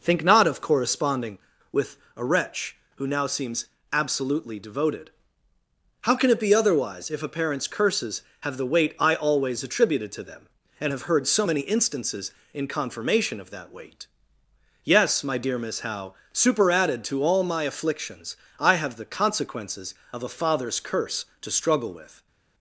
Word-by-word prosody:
Think 170 -2 +1
not 210 +4 +8
of - - -2
corresponding 130 -5 0 0.3
with - - -1 0.2
a - - -5
wretch - - -1 0.2
who 135 - -6
now 140 +1 -1
seems 130 -4 -3 0.3
absolutely 135 -5 -1
devoted. 140 +9 -4 0.9
How 245 +3 +4
can 260 0 +4
it 230 - +4
be 210 -2 +5
otherwise, 155 - +1
if 150 -1 -5
a 150 - -5
parent's 155 -4 -2
curses 190 - 0 0.2
have 145 -3 -6
the 135 - -2
weight 155 +3 +2
I 160 - +5
always 140 -6 0
attributed - - +1
to - - -8
them, - - -18 0.3
and 150 0 -1
have 140 -2 -5
heard 150 -6 +1
so 210 +8 +5
many 160 -7 0
instances 165 - -1 0.2
in 140 -1 -5
confirmation 135 - -1
of 90 - -18
that - - -14
weight! - - -16 0.8
Yes, - - +5
my 135 -3 -2
dear 130 +1 -2
Miss 115 -2 -5
Howe, 100 -4 -7 0.2
superadded 185 - +4
to 135 +3 -2
all 185 +4 +3
my 165 -3 -2
afflictions, 155 +2 -5 0.2
I 185 - +6
have 140 -8 -3
the 110 - -10
consequences 110 - -3 0.2
of 120 0 -9
a 125 - -5
father's 150 - -1
curse - - -3 0.2
to - - -9
struggle - - +1
with! - - -20
145 Hz, 160 wpm, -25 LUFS, 120-170 Hz, 0.9 s, not